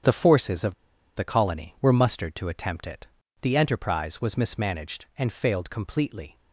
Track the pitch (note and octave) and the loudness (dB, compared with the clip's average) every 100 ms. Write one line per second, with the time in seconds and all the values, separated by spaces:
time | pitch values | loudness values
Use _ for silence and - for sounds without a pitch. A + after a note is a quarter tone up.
0 | - - F3 D3 - F2 G#2 - _ _ | 2 4 6 6 4 0 -2 -4 _ _
1 | _ - - A#2 G2+ D#2+ D2+ _ C3+ B2 | _ -8 0 2 2 -2 -10 _ 4 6
2 | B2+ - E2 - F2+ - G2 E2+ E2+ - | 4 2 -4 -6 -6 -4 -6 -6 -10 -14
3 | - _ _ _ C3 C#3 D#3 A#2+ - E2 | -18 _ _ _ 0 2 2 0 -2 -2
4 | D#2 - A#2 - A#2 - G2+ E2+ D2+ - | -4 -4 -4 0 -2 0 -2 -4 -8 -12
5 | - - B2 - B2+ F#2+ F2 - F#2+ - | -14 -4 -4 0 0 0 -4 -8 -4 -2
6 | D3 G2+ D2+ _ _ | -4 -6 -16 _ _